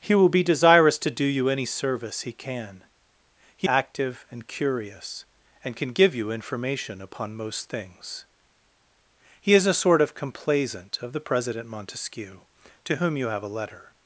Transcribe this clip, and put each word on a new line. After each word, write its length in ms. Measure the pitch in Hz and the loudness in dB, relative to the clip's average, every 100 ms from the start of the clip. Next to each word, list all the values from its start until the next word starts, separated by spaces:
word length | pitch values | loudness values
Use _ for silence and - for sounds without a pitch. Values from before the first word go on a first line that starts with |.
He 140 | - | 4
will 140 | 208 180 | 6 6
be 140 | 180 | 6
desirous 540 | 175 151 165 170 156 - | 2 6 8 10 8 4
to 140 | 135 | -4
do 120 | 123 | -2
you 240 | 139 139 127 | 0 0 0
any 180 | 135 | 0
service 560 | 123 - 135 123 110 - | -4 -4 -4 -4 -6 -10
he 120 | 131 | -12
can; 500 | - 135 127 107 95 _ _ _ _ _ _ _ | -12 -10 -8 -10 -16 _ _ _ _ _ _ _
he 140 | _ 180 | _ 2
active 580 | 131 - - 135 120 - | 2 0 -6 -6 -6 -16
and 180 | 120 - | -16 -14
curious, 800 | - 143 127 104 95 - - - _ _ _ | -4 -4 -2 -8 -14 -16 -16 -18 _ _ _
and 140 | 131 117 | -12 -6
can 140 | 131 | -6
give 240 | 120 190 | 4 4
you 160 | 127 107 | 4 -4
information 720 | 113 - 123 127 139 - 95 | -6 -6 -6 -4 -6 -8 -12
upon 340 | 95 - 107 110 | -14 -10 -10 -8
most 320 | 110 - - | -8 -8 -8
things. 560 | 120 95 90 - - - _ _ _ _ _ _ _ _ _ _ _ | -10 -10 -18 -16 -16 -18 _ _ _ _ _ _ _ _ _ _ _
He 140 | - | 4
is 140 | 202 190 | 4 4
a 80 | |
sort 260 | 170 180 165 | 2 4 4
of 140 | 147 | 4
'complaisant' 840 | - 139 - - 143 131 95 90 - | 0 -10 -6 0 0 0 -6 -12 -10
of 100 | 123 | -8
the 80 | 147 | -10
President 480 | - 123 120 113 117 | -2 -2 -2 -8 -10
Montesquieu, 800 | 110 101 120 - - 98 92 _ _ - _ | -12 -12 -12 -12 -12 -14 -16 _ _ -20 _
to 120 | - 151 | -6 -2
whom 220 | 170 147 | -2 -2
you 80 | 120 | -2
have 160 | 104 | -4
a 60 | 104 | -6
letter. 440 | 107 107 95 - _ | -8 -8 -12 -20 _